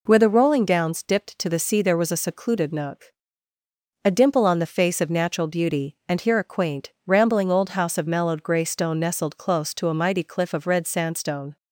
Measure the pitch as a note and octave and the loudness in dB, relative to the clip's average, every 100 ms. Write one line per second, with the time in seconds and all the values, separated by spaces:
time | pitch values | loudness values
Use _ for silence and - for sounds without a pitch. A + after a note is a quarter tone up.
0 | - G#3+ A3 A3 C#4 D4 G3 F3 E3 E3 | 4 6 6 6 4 4 2 2 0 -4
1 | - G3 - - F3+ E3 - G#3+ F#3+ E3+ | -2 -2 -2 -8 -4 -2 0 0 2 0
2 | E3+ E3 - - - A3+ D3+ D3+ C#3+ - | 0 -2 -6 -6 -4 -2 -2 -4 -8 -12
3 | - _ _ _ _ _ _ _ _ _ | -20 _ _ _ _ _ _ _ _ _
4 | G3+ F#3 C4+ C4+ G3+ E3+ E3 - F3+ F3 | -2 4 4 4 2 2 0 0 0 0
5 | D#3+ E3 E3+ - D#3+ E3+ E3+ D3+ C#3 _ | -2 0 -2 -2 -4 -2 -2 -2 -4 _
6 | - F3 A3+ A3+ - - E3+ C#3 - _ | -4 -2 0 0 -2 -4 -2 -4 -10 _
7 | - F#3+ A3+ A3 F#3+ F#3 F#3+ F#3+ E3+ - | 0 2 4 2 2 0 0 -2 -2 -2
8 | D#3 E3+ E3+ D#3 - E3 E3 - E3 D#3+ | -2 -2 -2 -4 -2 -2 -2 -4 -2 -2
9 | E3 E3+ D#3 - - E3+ D3+ - E3+ D#3+ | -2 -2 -6 -6 -2 -2 -2 -4 -2 0
10 | F3 F#3 - - F3+ E3 F3 F3+ E3 F3+ | 0 -2 -4 -4 -4 -4 -2 -2 -2 -4
11 | E3 E3+ - C#3+ C#3 D3 _ | -4 -4 -6 -8 -10 -16 _